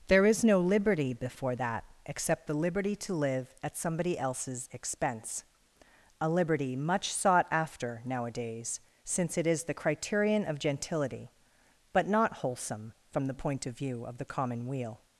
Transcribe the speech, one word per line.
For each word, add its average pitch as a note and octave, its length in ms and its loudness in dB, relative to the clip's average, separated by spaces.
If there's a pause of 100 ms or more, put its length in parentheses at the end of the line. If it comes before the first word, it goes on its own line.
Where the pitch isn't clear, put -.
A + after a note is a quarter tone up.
There G3 180 8
is G#3+ 180 6
no G#3+ 160 8
liberty F3+ 540 2
before B2+ 420 -4
that A#2+ 300 -2 (220)
except - 420 -2
the D#3 60 -2
liberty F#3 420 0
to - 180 -6
live C3+ 340 0 (140)
at - 160 -6
somebody E3+ 400 -2
else's B2+ 540 -4
expense, - 720 -6 (760)
a D#3+ 80 0
liberty D#3 480 2
much E3 380 -2
sought F3+ 380 6
after B2 520 -2
nowadays, A#2+ 760 -6 (240)
since - 340 0
it D#3+ 80 0
is E3 180 2
the D3 100 -4
criterion G#3 720 0
of D3+ 120 -4
gentility, C#3 760 -2 (600)
but F3 160 4
not G#3+ 260 2
wholesome A2+ 580 -6 (180)
from C#3 180 0
the C3+ 60 -4
point C#3 320 -4
of B2 100 -6
view B2+ 300 -4
of B2 120 -10
the C3+ 80 -8
common A#2+ 400 -4
weal. B2 340 -6 (200)